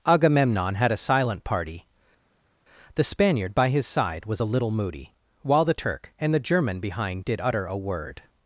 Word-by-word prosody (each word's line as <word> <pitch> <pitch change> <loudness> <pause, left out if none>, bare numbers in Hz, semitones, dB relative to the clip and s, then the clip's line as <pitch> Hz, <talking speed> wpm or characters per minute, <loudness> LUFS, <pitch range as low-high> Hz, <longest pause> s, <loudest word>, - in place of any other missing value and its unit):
Agamemnon 140 - +4
had 120 +3 +2
a 110 - 0
silent 125 -6 +1
party. 85 -6 -5 1.1
The - - +2
Spaniard 130 - +2
by 130 +2 +4
his 140 -3 +1
side 85 -3 -1
was 110 +2 -3
a - - +1
little 115 +1 -1
moody, 95 -11 -5 0.3
while 145 +3 +4
the 165 - +3
Turk - - -5
and 155 0 +1
the 155 - +4
German 135 - 0
behind 95 -1 -6
did 115 - -3
utter 110 -6 -1
a 95 +1 -6
word. 95 -6 -7
110 Hz, 175 wpm, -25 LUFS, 95-140 Hz, 1.1 s, Agamemnon